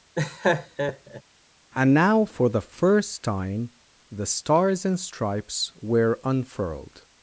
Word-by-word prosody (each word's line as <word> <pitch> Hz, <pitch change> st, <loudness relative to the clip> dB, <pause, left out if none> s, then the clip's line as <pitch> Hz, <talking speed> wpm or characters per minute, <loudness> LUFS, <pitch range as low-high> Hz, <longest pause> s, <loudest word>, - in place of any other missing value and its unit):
And 130 Hz, +1 st, +5 dB
now 210 Hz, +8 st, +6 dB
for 125 Hz, -, +1 dB
the 110 Hz, -3 st, -1 dB
first 195 Hz, -, +1 dB
time 105 Hz, +2 st, -4 dB, 0.4 s
the 105 Hz, -1 st, -7 dB
Stars 180 Hz, -, +2 dB
and 185 Hz, -2 st, 0 dB
Stripes 105 Hz, -, -4 dB
were 115 Hz, +1 st, +2 dB
unfurled. 125 Hz, -, -5 dB
125 Hz, 100 wpm, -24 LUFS, -, 0.4 s, now